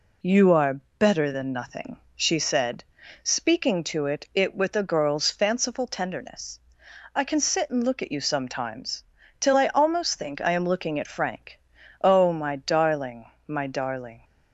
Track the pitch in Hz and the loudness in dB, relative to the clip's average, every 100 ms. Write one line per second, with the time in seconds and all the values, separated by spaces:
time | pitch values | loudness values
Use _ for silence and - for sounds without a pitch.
0 | _ _ 180 196 190 165 143 135 _ _ | _ _ 2 6 8 6 4 -2 _ _
1 | 208 160 147 135 131 123 123 - - - | 2 4 0 -2 -4 -6 -8 -12 -12 -16
2 | _ - - 160 - 151 120 147 _ _ | _ -6 -2 0 0 0 -2 -6 _ _
3 | - - - - - 339 277 180 151 160 | -20 -10 -4 -2 2 2 2 0 -2 -2
4 | 143 147 - 196 190 202 190 214 190 160 | -2 -4 -4 0 0 0 -2 -2 0 0
5 | 147 147 - - 208 247 - 240 247 - | 2 0 -2 0 -2 0 -4 -4 -8 -6
6 | 185 156 - - - - _ _ - - | -6 -6 -12 -14 -16 -16 _ _ -20 -20
7 | - 262 269 311 - 392 - 247 240 254 | -8 -4 0 0 0 -2 0 0 0 -2
8 | - 143 - 143 127 - 117 113 - - | -6 -4 -2 -2 -4 -6 -8 -8 -12 -12
9 | _ _ _ _ 277 269 269 277 311 349 | _ _ _ _ 2 4 4 4 2 2
10 | 330 - 147 143 170 175 175 180 170 147 | -4 -6 -8 -4 -2 0 0 -2 -2 -6
11 | - - 143 107 - - _ _ - - | -6 -4 -4 -6 -20 -20 _ _ -20 0
12 | 190 190 180 165 147 139 - 160 160 151 | 4 6 4 2 -4 -6 0 2 2 0
13 | 127 117 113 _ - 147 139 139 131 131 | -4 -10 -20 _ -8 -6 -4 -4 -4 -6
14 | 120 117 _ _ _ | -10 -18 _ _ _